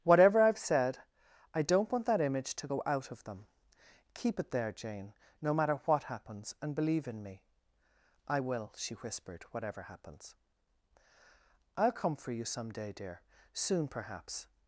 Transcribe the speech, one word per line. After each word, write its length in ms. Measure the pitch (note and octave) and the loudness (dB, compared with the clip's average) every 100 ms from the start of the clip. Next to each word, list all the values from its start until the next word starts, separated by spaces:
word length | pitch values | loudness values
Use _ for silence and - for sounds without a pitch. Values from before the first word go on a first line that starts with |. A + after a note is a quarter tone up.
Whatever 360 | E3 E3+ F#3+ A3 | 8 10 10 10
I've 180 | A3 G#3+ | 6 4
said 420 | - D3 B2+ C3 - _ _ _ _ | 0 2 2 -2 -14 _ _ _ _
I 100 | D#3+ | -2
don't 280 | D3+ F#3 A3 | 4 4 4
want 140 | B3 | -2
that 160 | A3+ G#3 | 0 2
image 340 | C#3+ C3+ C3 | 2 0 -4
to 120 | - | -8
go 180 | C#3 C#3 | -4 -2
out 260 | - C#3 - | 0 -2 -4
of 120 | A#2+ | -14
them. 240 | A2+ G2 G#2+ _ _ _ - - _ | -12 -14 -16 _ _ _ -20 -20 _
Keep 260 | - A#3+ - | -4 -4 -2
it 120 | - | -2
there, 220 | B2+ A2 | -2 -2
Jane, 400 | - A2+ G#2 G2+ - - _ | -6 -10 -10 -12 -16 -20 _
no 120 | D3+ | -2
matter 220 | D#3 D3+ C#3+ | 2 2 0
what 200 | - D3 | 2 0
happens, 480 | - A#2 - G#2 G#2 - | 0 -12 -10 -12 -12 -10
and 140 | D3+ | -6
believe 320 | C#3+ D#3 D#3+ C#3+ | -2 0 0 -4
in 160 | A2 | -10
me." 220 | G2+ F#2+ _ _ _ _ _ _ _ _ - | -12 -14 _ _ _ _ _ _ _ _ -4
"I 140 | C#3+ | -2
will," 320 | B2+ A#2+ G#2 - | -2 -4 -6 -10
she 180 | - | -10
whispered, 500 | A2 A2+ - - E2+ - | -8 -10 -10 -12 -14 -10
"whatever 320 | A#2 G#2+ G2+ | -8 -8 -8
happens." 520 | E2+ F#2 - D2+ - _ _ _ _ _ _ _ _ _ - _ _ _ _ - | -14 -16 -18 -18 -20 _ _ _ _ _ _ _ _ _ -20 _ _ _ _ 0
"I'll 160 | A3+ | 0
come 240 | B3 F3 D3 | 2 -4 -4
for 160 | - | -6
you 100 | A#2 | -6
some 280 | A2+ - A2+ | -6 -8 -8
day, 200 | A2 G#2+ | -8 -10
dear, 320 | G2 F#2+ F2 _ _ _ | -10 -12 -12 _ _ _
soon 340 | - - F#3 D3 | -10 -2 -2 -2
perhaps. 640 | A#2+ G2+ F#2 - - - _ | -6 -10 -12 -12 -14 -14 _